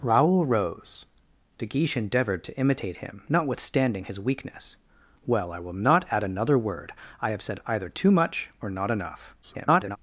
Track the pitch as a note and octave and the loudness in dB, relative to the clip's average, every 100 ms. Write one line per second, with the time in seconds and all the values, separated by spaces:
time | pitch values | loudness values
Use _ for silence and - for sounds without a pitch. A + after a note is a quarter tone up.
0 | B2 A2+ D#3+ F#3 D3 A2 F2+ - - - | 6 6 6 4 2 2 0 -4 -10 -12
1 | - _ _ _ _ - G#2+ C3+ D#3+ B2+ | -12 _ _ _ _ -12 -6 -2 -2 -2
2 | G#2 B2 A2+ F#2 - - C3+ C3+ F#2+ F2 | 0 0 0 -2 -6 0 0 2 -4 -8
3 | - G2+ - E3 D3 A#2+ - C3+ C3 G2 | -12 -14 0 0 0 -4 0 2 2 -2
4 | F#2 G2 G#2+ C3 - - - - _ _ | -8 -4 -2 -4 -6 -14 -18 -20 _ _
5 | _ _ - A2+ F2 F2 F2 F#2 A#2 E3+ | _ _ 0 0 0 -8 -8 0 4 4
6 | - G#2+ G2+ F#2+ A#2 C3+ G#2+ E2 - - | 2 -2 -2 0 4 4 2 -6 -10 -18
7 | - - A2+ G#2 - G2 - A2 F2+ - | -20 -6 -4 -4 -6 -8 -4 -4 -4 2
8 | G3 F#3 E3 - - _ A2 F#2+ G2+ A2+ | 4 6 4 -2 -10 _ -8 -4 -2 -2
9 | E2+ - - - - - - F3 - G3+ | -4 -10 -20 -20 -14 -6 2 2 2 -10